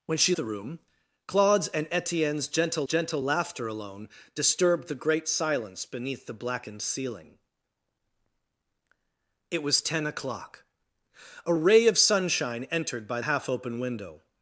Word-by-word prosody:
When 160 - -2
she 180 +3 +5
the 160 - -4
room, 110 +10 -8 0.5
Claude's 200 +1 +4
and 155 0 -3
Etienne's 160 -5 -1
gentle 160 -1 -1
gentle 160 +1 -1
laughter 140 -4 -2
alone 105 -1 -10 0.3
disturbed 165 +4 +3
the 150 - -5
great 155 +3 -1
silence 150 - -1
beneath 130 +1 -8
the - - -10
blackened 110 -2 -7
ceiling. 115 -10 -5 2.1
It 170 -2 -2
was 145 -1 +4
ten 160 -1 -1
o'clock. 150 - -8 0.8
A 170 - +2
ray 220 +8 +6
of 225 - +5
sunshine 170 - +4
entered 135 -9 -4
by 120 -1 -4
half - - -1
open 125 -2 -4
window. 115 -11 -8
150 Hz, 135 wpm, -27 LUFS, 120-165 Hz, 2.1 s, ray